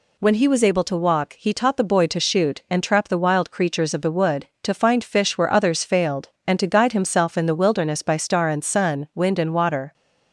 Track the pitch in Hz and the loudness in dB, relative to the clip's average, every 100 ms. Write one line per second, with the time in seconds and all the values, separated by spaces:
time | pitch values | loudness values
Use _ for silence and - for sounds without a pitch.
0 | _ _ 208 214 277 262 220 185 175 175 | _ _ 0 2 2 4 2 2 -2 0
1 | 175 160 143 - 214 208 254 277 196 196 | 0 0 -2 -6 -4 0 -2 0 0 2
2 | 165 180 - 196 151 - _ 180 - 208 | 2 0 -2 0 0 -2 _ -4 0 -2
3 | - 180 180 185 - - 180 - 160 156 | 0 -2 2 0 -2 -2 -2 0 -2 -2
4 | 160 170 190 143 - _ - 196 226 247 | -2 0 0 -2 -8 _ -6 0 2 0
5 | - 202 196 - 170 208 190 160 - 185 | 0 -2 -2 -2 2 2 2 -2 0 0
6 | 165 139 - _ - 185 180 208 247 214 | 0 -4 -10 _ -4 -2 2 2 2 0
7 | 185 185 170 - 165 160 190 208 156 151 | 0 0 0 0 -2 2 0 2 -2 -2
8 | - 156 - 175 165 151 - 208 180 143 | -2 -4 0 0 0 -2 -2 -2 -2 -4
9 | 147 - 185 185 160 165 170 147 139 _ | -8 -2 -2 0 -2 0 0 -2 -8 _
10 | _ _ _ | _ _ _